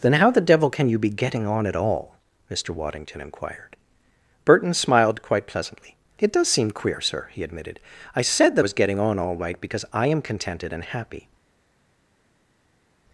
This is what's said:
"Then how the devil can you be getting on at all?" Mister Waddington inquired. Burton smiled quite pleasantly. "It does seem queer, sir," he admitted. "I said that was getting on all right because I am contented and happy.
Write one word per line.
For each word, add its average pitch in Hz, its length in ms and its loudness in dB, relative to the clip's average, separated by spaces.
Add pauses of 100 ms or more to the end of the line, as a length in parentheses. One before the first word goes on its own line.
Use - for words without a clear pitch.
"Then 127 120 4
how 190 180 6
the 247 100 4
devil 160 300 4
can 135 180 2
you 113 80 2
be 107 140 0
getting 113 340 -2
on 104 220 0
at 92 80 -4
all?" 92 420 -2 (320)
Mister - 240 -8
Waddington 76 480 -8
inquired. - 560 -14 (680)
Burton 175 260 6
smiled 113 500 2
quite - 240 -2
pleasantly. - 520 -10 (200)
"It - 140 2
does 349 160 2
seem 107 240 0
queer, - 300 -4
sir," - 300 -6
he 90 120 -8
admitted. 78 360 -12 (360)
"I 131 60 0
said - 340 2
that 139 100 4
was 104 140 2
getting 98 260 2
on 104 180 2
all 90 180 -2
right 85 240 -6
because 101 320 -8
I 113 140 0
am 151 160 0
contented 90 500 -8
and 85 120 -8
happy. - 460 -12 (1800)